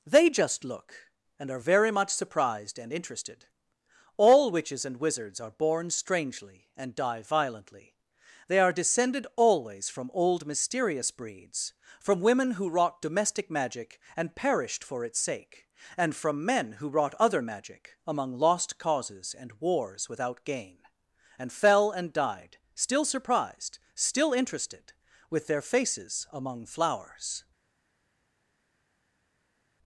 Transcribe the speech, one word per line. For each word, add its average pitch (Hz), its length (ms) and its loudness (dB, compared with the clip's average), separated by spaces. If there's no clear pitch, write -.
They 302 260 6
just 196 320 0
look, - 480 -14
and 139 140 -8
are 131 80 -6
very 190 340 4
much 196 200 0
surprised 113 680 -2
and 117 140 -10
interested. - 540 -10
All 247 320 8
witches 151 360 -2
and 127 160 -8
wizards 120 400 -4
are 110 100 -10
born 160 400 -2
strangely 120 880 -6
and 131 180 -10
die 120 260 -4
violently. 110 720 -4
They 190 140 4
are 180 120 6
descended 247 600 0
always 131 540 2
from 127 240 -10
old 175 340 2
mysterious 151 640 -2
breeds, 98 640 -12
from 190 220 2
women 247 320 4
who 190 160 -2
wrought 170 320 2
domestic 196 500 -2
magic 127 480 -4
and 170 220 -6
perished 208 480 -2
for 123 180 -6
its 117 160 -6
sake, - 500 -6
and 165 180 2
from 151 300 -2
men 196 280 0
who 143 160 -8
wrought 147 260 0
other 135 260 4
magic 107 640 -12
among 135 320 -4
lost 170 400 2
causes 120 560 -4
and 117 260 -18
wars 139 480 -2
without 123 380 -6
gain, 104 320 -8
and 127 120 -8
fell 208 380 6
and 175 240 -6
died, 107 440 -4
still 277 300 0
surprised, 240 760 -4
still 294 380 0
interested, - 580 -6
with 160 180 -2
their 147 140 0
faces - 720 -2
among 127 320 -8
flowers. - 800 -4